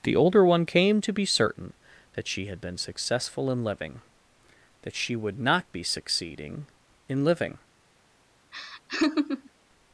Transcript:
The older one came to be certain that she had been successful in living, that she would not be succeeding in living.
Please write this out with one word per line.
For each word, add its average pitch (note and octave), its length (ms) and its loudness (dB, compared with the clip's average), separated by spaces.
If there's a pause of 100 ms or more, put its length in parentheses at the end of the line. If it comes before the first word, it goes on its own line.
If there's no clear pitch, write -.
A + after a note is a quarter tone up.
The - 120 2
older F#3 280 6
one E3+ 220 6
came G3 380 4
to G#3+ 120 -4
be G3 120 0
certain - 480 0 (420)
that G#2+ 120 -6
she F#2+ 180 -6
had G2 160 -10
been F2+ 160 -8
successful - 720 -4
in B2 120 -2
living, F#2+ 380 -6 (840)
that - 120 -8
she - 200 -2
would G#2+ 240 -4
not D3 320 0
be E2 120 -8
succeeding - 840 -6 (400)
in C3+ 160 0
living. D#3 340 0 (2250)